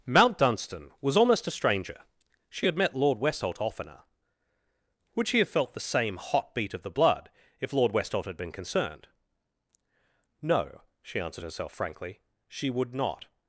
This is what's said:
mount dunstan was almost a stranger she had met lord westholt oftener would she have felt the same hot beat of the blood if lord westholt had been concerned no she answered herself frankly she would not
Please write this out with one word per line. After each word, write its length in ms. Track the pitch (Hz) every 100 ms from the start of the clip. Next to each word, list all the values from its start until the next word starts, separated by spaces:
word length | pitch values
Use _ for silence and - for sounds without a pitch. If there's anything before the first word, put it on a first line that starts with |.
mount 320 | - 143 240 208
dunstan 540 | 131 107 - 87 71 _
was 160 | 139
almost 320 | 156 247 220 -
a 40 |
stranger 500 | - 123 98 90 - - _ _ _ _
she 160 | -
had 120 | 185 165
met 180 | 196
lord 240 | 131 143 117
westholt 420 | 139 - 95 -
oftener 380 | 107 - 80 65 _ _ _ _ _ _ _ _ _ _ _
would 120 | - 233
she 120 | 240
have 100 | 196
felt 240 | 160 131
the 60 | -
same 380 | - 135 113 90
hot 360 | - - -
beat 200 | - 104
of 80 | 95
the 80 | 98
blood 400 | 127 156 - - _ _ _
if 120 | 127
lord 220 | 139 120
westholt 320 | 104 - 101
had 100 | 95
been 160 | 85 87
concerned 560 | 90 90 190 104 76 - _ _ _ _ _ _ _ _ _ _ _ _ _
no 400 | 151 147 71 65 _ _
she 180 | - 110
answered 240 | 85 -
herself 300 | 85 - 82
frankly 480 | - 90 - 90 95 _ _ _
she 220 | - 139
would 240 | 123 123
not 320 | 127 120 - - _